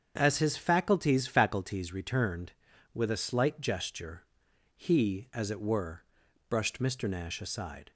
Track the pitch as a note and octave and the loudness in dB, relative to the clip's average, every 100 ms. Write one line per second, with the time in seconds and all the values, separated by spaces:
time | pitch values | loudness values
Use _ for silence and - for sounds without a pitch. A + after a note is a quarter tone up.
0 | _ - C#3+ - D#3 - - F3 F3+ F#3+ | _ 2 2 4 0 0 2 2 4 2
1 | D3 C3 B2 C3 G#2+ G2+ - G2 F2 F#2+ | 4 2 4 4 4 2 -4 -6 -4 -8
2 | - B2+ A2 E2+ F2 _ _ _ _ A#2 | -2 0 0 -2 -10 _ _ _ _ -2
3 | A2 G#2+ - B2 C#3 D3 C3+ F#2 - - | -2 0 -2 0 0 0 -4 -4 -6 -10
4 | E2 E2 _ _ _ _ _ _ - E3 | -12 -14 _ _ _ _ _ _ 2 4
5 | G#2+ F#2+ A#2+ A#2+ G#2 G#2 G#2+ A2 F2 F2 | 4 -2 -8 -6 -4 -4 0 0 -2 -10
6 | _ _ _ _ _ A2+ G#2+ - B2+ B2+ | _ _ _ _ _ -2 -2 -2 -4 -2
7 | G#2+ F2+ E2+ - F#2+ - E2+ C#2+ - | -4 -4 -6 -8 -8 -8 -8 -10 -16